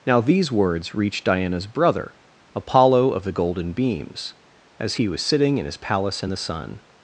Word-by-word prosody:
Now 125 -2 +5
these 155 +6 +2
words 90 -6 0
reached 105 -1 -2
Diana's 95 0 0
brother, 150 +9 0 0.4
Apollo 130 0 +5
of 95 - -4
the 95 - -4
Golden 85 -1 -3
Beams, 125 -1 -4 0.5
as - - -3
he - - 0
was - - -4
sitting 145 -2 +2
in - - -4
his 70 - -8
Palace 100 -1 -3
in 95 - -4
the 95 - -4
Sun. - - -7
105 Hz, 180 wpm, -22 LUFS, 95-130 Hz, 0.5 s, Now